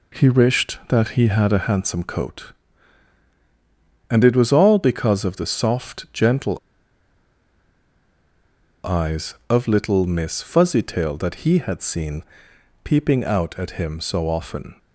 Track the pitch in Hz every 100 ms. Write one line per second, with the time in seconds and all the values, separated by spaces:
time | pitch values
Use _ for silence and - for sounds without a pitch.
0 | _ - 135 127 123 - - - - 120
1 | 110 - 117 104 101 98 - 98 - 90
2 | 87 90 65 - - _ _ _ _ _
3 | _ _ _ _ _ _ _ _ _ _
4 | _ 113 123 123 120 143 196 208 139 -
5 | 117 98 95 - - - 113 123 - -
6 | - - 113 135 - 85 _ _ _ _
7 | _ _ _ _ _ _ _ _ _ _
8 | _ _ _ _ _ _ _ _ - 87
9 | 80 78 - - _ 120 117 107 - 98
10 | 90 85 82 - - 165 175 - - -
11 | 80 76 90 - 156 180 - 87 - 85
12 | 78 76 - - _ _ _ _ - 147
13 | - 131 - 101 82 - 92 - 82 78
14 | - 90 80 80 - - - - _